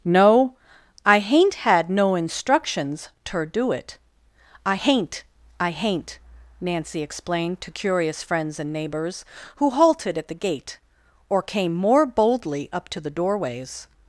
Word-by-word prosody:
"No, 210 +9 +6 0.5
I 205 0 +8
hain't 310 - +5
had 165 -1 +4
no 195 0 +2
instructions 165 - -1
ter 165 -4 -4
do 230 +10 -2
it; - - -7 0.7
I 195 0 +2
hain't, 225 - 0 0.3
I 175 -1 0
hain't," 175 - -4 0.4
Nancy 170 -2 -4
explained 170 +3 -5
to - - -12
curious 175 -6 -2
friends 160 -2 -3
and 150 -1 -6
neighbors 155 +3 -6 0.3
who 285 -1 +2
halted 290 - +3
at 160 0 -7
the 160 +1 -11
gate, 165 -11 -5 0.5
or 195 -1 +1
came 185 -5 -2
more 235 - +4
boldly 220 - 0
up 180 0 -7
to 175 - -8
the 150 - -7
doorways. 165 -7 -4
180 Hz, 140 wpm, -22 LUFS, 160-215 Hz, 0.7 s, I